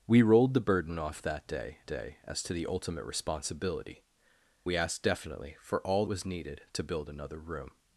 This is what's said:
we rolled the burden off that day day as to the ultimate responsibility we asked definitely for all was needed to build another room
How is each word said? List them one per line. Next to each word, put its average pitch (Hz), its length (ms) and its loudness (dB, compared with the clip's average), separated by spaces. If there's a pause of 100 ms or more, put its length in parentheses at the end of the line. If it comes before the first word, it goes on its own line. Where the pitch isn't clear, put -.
we 117 140 10
rolled 117 320 8
the 131 80 4
burden 87 360 2
off 76 240 -4
that 76 260 -4
day 71 380 -6
day 65 380 -8
as - 200 -8
to 92 100 -6
the 85 120 -4
ultimate 87 380 -4
responsibility - 1000 -6 (600)
we 87 120 0
asked 85 260 -2
definitely 80 580 -2
for - 200 -2
all 98 260 2
was 98 180 -4
needed 80 380 -8 (100)
to - 100 -4
build 76 260 -4
another 73 300 -10
room 78 320 -10 (260)